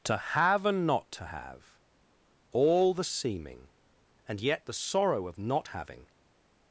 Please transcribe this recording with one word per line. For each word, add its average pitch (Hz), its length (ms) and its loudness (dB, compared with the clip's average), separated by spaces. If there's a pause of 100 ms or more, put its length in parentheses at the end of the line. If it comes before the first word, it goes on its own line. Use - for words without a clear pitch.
To 220 120 2
have 190 480 2
and 196 200 2
not 139 280 0
to - 120 -12
have! 65 520 -14 (720)
All 170 420 6
the 175 100 -2
seeming, 73 640 -6 (600)
and 104 140 -6
yet 135 260 -2
the 120 80 -8
sorrow 165 540 0
of 87 120 -12
not 120 320 -4
having! 67 400 -12 (640)